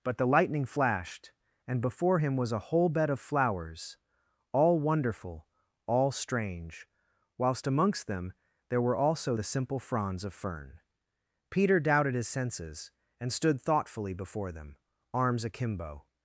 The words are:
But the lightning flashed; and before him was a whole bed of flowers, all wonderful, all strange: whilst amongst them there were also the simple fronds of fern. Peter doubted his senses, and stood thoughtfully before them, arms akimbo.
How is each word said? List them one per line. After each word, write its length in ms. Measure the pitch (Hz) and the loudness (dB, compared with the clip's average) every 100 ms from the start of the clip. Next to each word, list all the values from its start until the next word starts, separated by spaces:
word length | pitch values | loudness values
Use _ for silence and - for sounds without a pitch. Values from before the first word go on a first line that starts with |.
But 140 | 127 117 | -4 0
the 80 | |
lightning 400 | 127 147 180 147 | 4 4 4 0
flashed; 680 | 131 147 131 101 90 - - _ _ _ - | -2 2 2 2 -4 -14 -20 _ _ _ -6
and 140 | 127 | -2
before 380 | 123 - 175 185 | -2 0 2 2
him 200 | 147 131 | 2 0
was 160 | 117 | 0
a 160 | 113 - | -2 0
whole 180 | 165 175 | 2 4
bed 220 | 156 156 | 2 0
of 100 | 135 | 0
flowers, 760 | - 143 127 92 80 80 - - _ _ _ _ _ | 2 4 4 0 -6 -10 -14 -16 _ _ _ _ _
all 280 | 131 165 170 | 4 6 4
wonderful, 680 | 147 160 123 - 92 80 _ _ _ _ - | 2 2 0 -4 -10 -12 _ _ _ _ 0
all 240 | 120 135 | 2 2
strange: 800 | - - 123 104 87 82 - - _ _ _ _ - | 0 -2 -2 -2 -6 -10 -14 -20 _ _ _ _ -2
whilst 320 | 127 127 143 | 0 0 0
amongst 380 | 139 190 - - | 2 2 0 -6
them 260 | 92 92 - _ _ _ | -4 -6 -10 _ _ _
there 100 | 123 | 0
were 160 | 123 113 | 2 2
also 400 | 143 160 - | 2 0 -2
the 120 | 117 | -2
simple 360 | 104 139 127 135 | -2 -4 -2 -6
fronds 460 | - 120 98 92 98 | -2 -2 -2 -4 -8
of 80 | |
fern. 480 | - 101 80 67 - _ _ _ _ _ _ _ | -8 -8 -8 -12 -20 _ _ _ _ _ _ _
Peter 300 | 185 196 190 | 0 4 4
doubted 340 | 151 147 143 | 4 4 2
his 140 | 123 113 | 0 -2
senses, 640 | 135 123 - 80 78 - _ _ _ | -4 -4 -6 -10 -10 -16 _ _ _
and 100 | 123 | -6
stood 300 | - 160 139 | 0 2 2
thoughtfully 520 | - 151 - - 98 | 2 0 0 -6 -6
before 380 | 92 95 107 95 | -6 -6 -6 -6
them, 240 | 82 73 73 _ _ _ | -8 -14 -18 _ _ _
arms 320 | 127 127 120 113 | -2 0 0 -4
akimbo. 600 | - 120 98 80 73 _ _ | -4 -4 -4 -8 -12 _ _